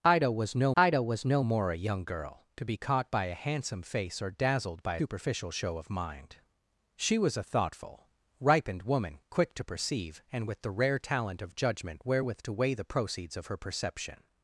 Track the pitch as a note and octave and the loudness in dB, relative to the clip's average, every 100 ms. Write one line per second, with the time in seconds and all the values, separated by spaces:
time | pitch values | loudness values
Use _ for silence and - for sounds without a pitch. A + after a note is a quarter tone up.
0 | E3+ F3 C3+ A2 G#2+ B2+ C3+ C3+ F3+ D3 | 6 6 4 2 0 2 4 6 6 6
1 | A#2 A2+ B2+ C#3+ A#2 A2+ F#2+ E2 G#2 G2 | 2 0 2 4 4 2 2 0 -2 -2
2 | F2 F2 D2 - _ - A#2 A2 - C3 | -4 -6 -6 -10 _ -8 -4 -4 0 0
3 | - A2+ F#2 F2 C#3+ D3 - F#2+ F2 A#2+ | 2 0 0 -2 -2 -2 -4 -8 -4 -4
4 | F#2 - F#2+ - C3 C3+ G2+ E2 - E2+ | -2 -4 -6 0 0 2 -2 -4 -4 -2
5 | D#3 F#2+ - A#2 F2 - F#2+ E2 - F#2+ | -2 -2 -2 -4 -4 -4 -4 -4 -4 -4
6 | E2+ C#2 C#2 - _ _ _ _ _ - | -4 -8 -18 -20 _ _ _ _ _ -6
7 | - A3 F3+ G#2 - A#2+ F2 - - - | 0 2 2 0 0 0 0 -2 -14 -16
8 | _ _ _ _ C3 D#3 - F#2 F#2+ C3+ | _ _ _ _ 4 4 4 -6 0 0
9 | F2+ D2 _ - E3+ - - F2 - C3+ | 0 -8 _ 0 0 -2 -8 -6 -2 -2
10 | E2 D#2 _ B2 A2 G2+ A2 G2 C3 C#3 | -4 -10 _ -4 -4 -4 -4 2 2 2
11 | - C3+ G#2+ F#2+ F#2 - C3 A2 F2 D2+ | -2 -2 -2 -6 -8 0 0 0 -6 -8
12 | B2+ C3 B2+ G#2+ - G#2 C3 A#2+ F#2+ C#3+ | 0 0 0 -4 -6 0 0 0 -2 -2
13 | G#2+ - E2+ G2 - F2+ - - F#2 - | 0 -4 -6 -8 -6 -6 -6 -4 -4 -4
14 | - C2+ _ _ | -10 -12 _ _